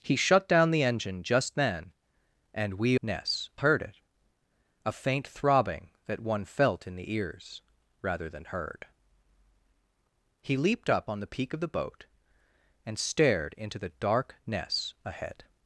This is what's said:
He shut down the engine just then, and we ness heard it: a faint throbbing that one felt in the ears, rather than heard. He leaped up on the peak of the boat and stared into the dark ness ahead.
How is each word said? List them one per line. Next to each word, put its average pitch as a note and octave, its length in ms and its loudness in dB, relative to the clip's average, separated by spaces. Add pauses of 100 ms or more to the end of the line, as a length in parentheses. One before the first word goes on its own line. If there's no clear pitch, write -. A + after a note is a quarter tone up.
He - 140 2
shut F#3+ 320 4
down E3 240 6
the D#3+ 120 4
engine G#2+ 400 -2
just B2 320 0
then, F#2 360 -2 (600)
and G2+ 220 -4
we A#2+ 260 2
ness - 560 -4
heard D3 260 2
it: - 180 -14 (840)
a G#2+ 80 -2
faint C3+ 340 -2
throbbing B2+ 640 2 (160)
that A2 140 -4
one G#2+ 240 -2
felt A#2+ 420 0
in F#2 80 -10
the F2+ 180 -8
ears, - 480 -6 (400)
rather E2+ 280 -4
than D#2 160 -12
heard. - 420 -8 (1500)
He C3+ 160 -2
leaped F#3+ 320 0
up G#2+ 220 0
on G#2 100 -4
the G2+ 80 -6
peak - 260 -4
of D#3 80 -6
the E3+ 60 -4
boat - 380 -6 (800)
and A2 140 -8
stared G2 580 2
into G#2+ 220 -10
the F#2+ 100 -6 (100)
dark A2 360 0 (100)
ness - 500 -6 (100)
ahead. - 400 -10 (200)